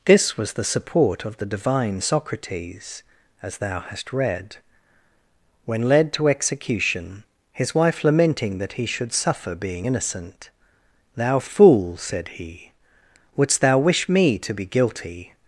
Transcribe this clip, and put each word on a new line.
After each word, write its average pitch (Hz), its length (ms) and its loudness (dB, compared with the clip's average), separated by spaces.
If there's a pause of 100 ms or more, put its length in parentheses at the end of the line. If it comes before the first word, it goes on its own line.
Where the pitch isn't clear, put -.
This - 300 6
was 107 180 -4
the 113 100 -4
support - 600 0
of 110 120 -8
the 104 80 -6
divine 107 560 -2
Socrates, - 1000 -6 (400)
as 95 140 -10
thou 95 240 -6
hast - 320 -12
read. 104 440 -4 (1080)
When 113 180 -2
led 147 300 4
to 151 140 0
execution, 104 960 -2 (280)
his - 240 -4
wife 160 280 2
lamenting 147 540 2
that 95 160 -6
he 120 140 -4
should 120 260 -6
suffer - 400 -2
being 90 340 -6
innocent, 95 680 -6 (680)
Thou 123 240 0
fool, 104 560 6
said - 320 -8
he, 85 420 -16 (640)
wouldst - 260 2
thou 135 160 6
wish 165 320 2
me 180 300 4
to - 160 -8
be 98 100 -6
guilty! 87 680 -2 (140)